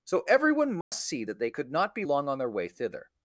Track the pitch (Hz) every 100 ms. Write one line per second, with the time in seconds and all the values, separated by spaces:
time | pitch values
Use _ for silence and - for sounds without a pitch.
0 | - - - 262 302 302 285 185 - -
1 | - 135 107 98 117 - 123 151 190 -
2 | 175 143 143 135 123 104 87 - 117 -
3 | - _